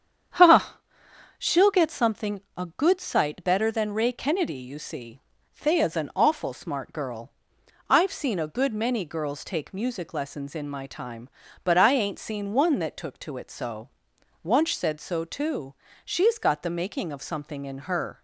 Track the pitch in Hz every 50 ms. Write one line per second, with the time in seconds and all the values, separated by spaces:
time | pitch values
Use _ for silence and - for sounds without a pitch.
0 | _ _ _ _ _ _ - - 359 330 285 196 - - - _ _ _ _ _
1 | _ - - - - - _ _ - - - 339 392 415 - 370 330 320 - -
2 | 247 226 208 - - 202 208 196 _ _ _ - 180 170 _ - 277 339 370 370
3 | - - - 214 156 147 151 - - 185 180 202 220 220 220 226 214 208 202 214
4 | 226 247 247 - - 269 330 403 339 190 147 131 127 123 139 147 - - - 135
5 | 120 117 117 - _ _ _ _ _ _ _ _ - 294 349 339 208 165 - 170
6 | 151 - - - 214 294 - - - 139 123 - - 175 147 139 127 - - 160
7 | 143 127 120 113 120 - _ _ _ _ _ _ _ _ _ _ _ _ 233 302
8 | 370 - - - - 269 208 180 156 156 _ 240 269 277 214 208 220 247 247 226
9 | 175 147 - 160 151 143 143 - - - 196 160 143 - - 190 226 254 240 -
10 | 165 - - 151 139 - - 151 139 143 - 156 147 147 143 139 135 135 - -
11 | 135 123 117 117 120 - _ _ - - - - _ 180 170 175 196 247 285 254
12 | 202 202 185 - - - 214 208 202 202 208 247 311 349 294 196 165 156 _ -
13 | - 143 _ _ - 165 139 127 - - - - 135 120 113 107 120 _ _ _
14 | _ _ _ _ _ _ _ _ _ 165 214 285 330 - - - - 160 151 151
15 | - - 180 165 165 165 - - 285 320 311 185 135 135 - _ _ _ - _
16 | _ - - - 359 466 - - - 160 151 - - 170 170 170 175 196 - 180
17 | 190 160 147 139 - - 170 147 147 - 151 139 139 139 135 135 139 - 185 165
18 | 131 104 92 _